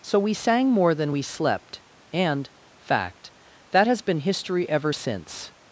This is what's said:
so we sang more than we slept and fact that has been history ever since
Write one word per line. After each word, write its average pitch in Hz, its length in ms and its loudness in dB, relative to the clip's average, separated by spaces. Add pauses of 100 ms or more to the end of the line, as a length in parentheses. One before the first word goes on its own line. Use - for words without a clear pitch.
so - 180 0
we 214 140 0
sang 247 360 2
more 180 260 4
than 147 180 -2
we 143 100 -2
slept - 600 -4 (300)
and 151 380 -2 (280)
fact - 540 -4 (400)
that 196 140 6
has 247 160 0
been 165 180 0
history 180 480 -2
ever 151 260 -2
since - 600 -8 (200)